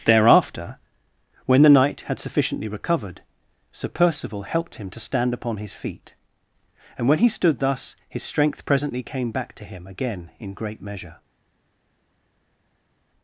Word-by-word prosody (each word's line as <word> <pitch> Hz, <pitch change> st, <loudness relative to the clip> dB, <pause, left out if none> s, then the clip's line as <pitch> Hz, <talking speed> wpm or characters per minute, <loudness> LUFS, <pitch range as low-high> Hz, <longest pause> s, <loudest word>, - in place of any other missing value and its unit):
Thereafter, 115 Hz, 0 st, +5 dB, 0.7 s
when 130 Hz, +2 st, +6 dB
the 150 Hz, -, +9 dB
knight 140 Hz, 0 st, +5 dB
had -, -, -2 dB
sufficiently 110 Hz, -, -2 dB
recovered, 105 Hz, -, -3 dB, 0.5 s
Sir -, -, -5 dB
Percival 160 Hz, -12 st, 0 dB
helped 165 Hz, +10 st, -3 dB
him 100 Hz, -4 st, -9 dB
to 105 Hz, -, -11 dB
stand 125 Hz, +1 st, 0 dB
upon 120 Hz, -2 st, -4 dB
his 105 Hz, 0 st, -8 dB
feet; -, -, -10 dB, 0.8 s
and 120 Hz, -, -1 dB
when 150 Hz, +3 st, +4 dB
he 240 Hz, -, +6 dB
stood 175 Hz, -7 st, +1 dB
thus 135 Hz, -1 st, -1 dB
his -, -, -6 dB
strength 150 Hz, 0 st, 0 dB
presently 140 Hz, -3 st, 0 dB
came 125 Hz, -2 st, -4 dB
back -, -, -5 dB
to -, -, -14 dB
him 90 Hz, -2 st, -13 dB
again 95 Hz, -2 st, -6 dB
in 100 Hz, -3 st, -9 dB
great 110 Hz, 0 st, -7 dB
measure. 95 Hz, -5 st, -10 dB
120 Hz, 145 wpm, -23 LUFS, 105-145 Hz, 0.8 s, the